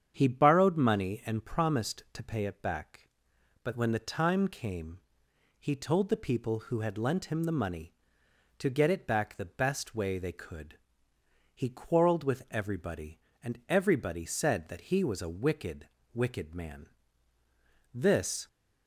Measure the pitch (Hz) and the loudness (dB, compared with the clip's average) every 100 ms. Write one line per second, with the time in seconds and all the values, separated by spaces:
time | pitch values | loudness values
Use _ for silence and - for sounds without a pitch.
0 | _ - 135 123 147 170 190 160 123 104 | _ 2 2 8 8 8 6 6 4 4
1 | 95 107 - 110 - - 160 139 104 - | 0 -4 -4 -4 -4 0 2 2 -2 -8
2 | - - - 113 101 - 101 78 - - | -14 -14 -8 -4 -4 -4 -4 -4 -8 -20
3 | _ _ _ _ _ _ 127 120 117 110 | _ _ _ _ _ _ -8 -2 0 0
4 | - - 165 190 190 - 110 87 80 87 | -4 0 2 2 0 -2 -6 -6 -8 -14
5 | _ _ _ _ _ _ - 135 - 170 | _ _ _ _ _ _ -6 -6 0 0
6 | 196 220 - 117 113 110 - 113 110 101 | 2 -2 0 -2 0 -4 -2 -2 -2 -2
7 | 120 180 - 160 165 160 98 85 80 _ | -2 -2 -2 -2 -2 0 -2 -4 -12 _
8 | _ _ _ _ _ _ 143 127 151 185 | _ _ _ _ _ _ -4 2 2 2
9 | - 110 104 - 92 - 131 143 - 110 | 0 0 0 -8 -12 -2 -2 -2 -6 -2
10 | 98 95 90 - - 82 76 - _ _ | -2 -2 -4 -8 -12 -14 -14 -20 _ _
11 | _ _ _ _ _ _ 127 127 - 165 | _ _ _ _ _ _ -8 -8 0 4
12 | 175 175 139 123 - 113 98 95 85 80 | 4 4 0 -4 -4 -6 -4 -4 -6 -8
13 | 78 - _ _ - 120 - 180 190 143 | -12 -16 _ _ -10 -10 0 2 4 2
14 | 98 85 85 - 156 101 78 85 - 190 | 0 -6 -6 -2 0 0 -4 -14 -2 0
15 | 170 95 85 87 135 156 92 73 - _ | 0 -2 -6 -2 -2 -2 -8 -10 -16 _
16 | _ 117 123 117 78 87 80 71 78 _ | _ -2 -2 -2 -8 -10 -10 -12 -20 _
17 | _ _ _ _ _ _ _ _ _ 120 | _ _ _ _ _ _ _ _ _ 0
18 | 175 143 90 - - _ _ _ | 4 4 2 -8 -10 _ _ _